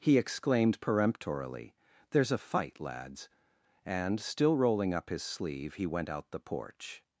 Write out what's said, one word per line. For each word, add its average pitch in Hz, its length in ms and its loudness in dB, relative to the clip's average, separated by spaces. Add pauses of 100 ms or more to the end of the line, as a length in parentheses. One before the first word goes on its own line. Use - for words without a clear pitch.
he 147 160 6
exclaimed 113 640 2
peremptorily. 71 920 0 (360)
"There's 139 220 4
a 127 60 2
fight, - 420 -4
lads!" 67 500 -10 (560)
And, 92 340 -2
still 151 380 2
rolling 104 360 2
up 85 160 -4
his 82 140 -4
sleeve, 73 520 -6
he 101 100 -2
went 82 240 -2
out 73 220 -8
the - 80 -8
porch. - 640 -10 (160)